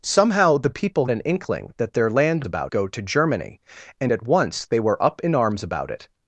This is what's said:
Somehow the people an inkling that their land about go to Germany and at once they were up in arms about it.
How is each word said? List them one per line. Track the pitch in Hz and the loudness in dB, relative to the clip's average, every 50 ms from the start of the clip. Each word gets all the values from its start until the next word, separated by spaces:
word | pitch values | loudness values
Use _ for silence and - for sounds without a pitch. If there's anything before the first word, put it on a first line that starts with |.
| - | -6
Somehow | - - 202 202 233 196 202 190 170 147 | 2 4 4 4 4 4 4 4 4 4
the | 143 127 143 | 4 2 -2
people | - - - 196 _ 160 135 127 | -2 0 -4 -2 _ 0 0 0
an | 120 110 | -2 -2
inkling | - 151 175 185 - - 98 - 50 - - | 0 -2 -2 -2 -2 -4 -4 -4 -6 -12 -6
that | - 120 107 - | -6 -6 -2 0
their | 120 113 | 0 0
land | 110 110 135 147 160 165 160 135 | 2 2 2 2 2 0 -2 -4
about | 87 85 80 69 69 | -4 -4 -6 -6 -2
go | - 104 98 | -2 -2 -2
to | 95 - - | -2 -6 -10
Germany | 101 95 - 143 160 165 127 92 60 - - _ _ _ - - - - - _ | -8 -2 0 0 2 2 0 -2 -4 -10 -14 _ _ _ -20 -20 -20 -20 -8 _
and | 135 123 | 0 0
at | 117 104 | 0 -2
once | 110 117 160 185 147 85 - - - | 0 0 2 2 2 0 -4 -10 -4
they | _ 117 113 | _ -2 2
were | 107 107 101 - | 2 2 0 2
up | - 151 - - | 0 -2 -2 -2
in | - 170 160 | -2 0 0
arms | 131 117 107 104 101 104 | 2 0 0 -2 -4 -6
about | 85 85 73 67 - | -6 -6 -6 -6 -6
it. | 57 - - _ _ _ _ | -8 -12 -12 _ _ _ _